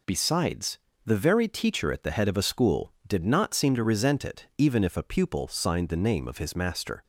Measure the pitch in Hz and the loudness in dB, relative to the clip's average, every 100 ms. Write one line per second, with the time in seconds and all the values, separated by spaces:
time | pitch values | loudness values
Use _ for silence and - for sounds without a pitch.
0 | - 95 - 165 143 - - - _ _ | -2 -2 0 2 0 -2 -8 -8 _ _
1 | - 107 135 226 226 - 226 - 76 67 | 0 2 4 4 2 0 -2 0 -4 -2
2 | 76 78 104 95 - - 117 76 - _ | -4 0 0 0 -2 2 2 2 -2 _
3 | - 98 87 156 214 - 143 127 110 107 | -4 -2 2 2 0 0 0 2 2 2
4 | 131 143 - - - - 147 120 92 - | 2 0 -4 -10 -14 2 2 4 2 0
5 | - - 90 73 64 - 95 85 85 82 | -4 -2 -2 -2 -6 -4 -2 0 0 0
6 | 107 90 62 62 78 87 90 - - 50 | 0 0 -4 -6 -6 -4 -4 -4 -8 -10